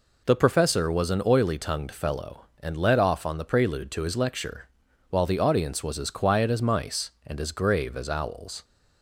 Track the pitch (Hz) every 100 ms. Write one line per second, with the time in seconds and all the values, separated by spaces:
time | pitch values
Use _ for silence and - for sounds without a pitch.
0 | _ _ - 123 131 - 170 101 82 85
1 | 87 95 107 131 95 76 - 76 69 -
2 | 78 71 - - - _ 82 80 95 127
3 | 95 82 80 78 80 123 117 67 69 -
4 | 80 104 127 - - - - _ _ _
5 | _ 92 90 92 117 135 76 67 78 73
6 | 67 - 98 104 113 120 117 107 - -
7 | - _ - 73 78 - 95 95 64 65
8 | 67 76 73 - - - _ _ _ _